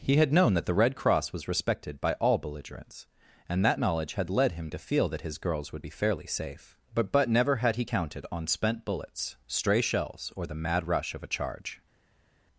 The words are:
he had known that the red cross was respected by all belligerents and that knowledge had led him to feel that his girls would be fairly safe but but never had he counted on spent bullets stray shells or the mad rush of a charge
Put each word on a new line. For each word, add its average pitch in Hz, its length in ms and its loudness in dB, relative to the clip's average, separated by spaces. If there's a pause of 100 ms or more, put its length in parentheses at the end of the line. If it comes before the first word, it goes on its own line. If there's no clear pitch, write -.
he 135 120 2
had 147 180 6
known 156 220 6
that 85 100 2
the 90 80 2
red 113 220 4
cross 90 360 2
was 80 160 -6
respected - 540 -2
by 82 120 2
all 120 260 2
belligerents - 640 -10 (420)
and 92 160 2
that 123 160 2
knowledge 82 360 0
had 90 160 -2
led 113 240 2
him 80 160 -6
to 82 100 -6
feel 131 300 0
that 78 140 -4
his 78 140 -6
girls 78 360 -4
would 78 100 -10
be 80 80 -10
fairly 107 380 -2
safe - 500 -10 (160)
but 110 180 0
but 135 200 2
never 123 260 2
had 117 200 2
he 120 80 -2
counted 92 460 -4
on 82 200 -4
spent 113 360 -2
bullets - 520 -6 (100)
stray 104 340 2
shells - 540 -4
or 87 120 -4
the 78 140 -6
mad 82 280 0
rush 80 260 0
of - 80 -8
a 82 60 -12
charge - 520 -6 (800)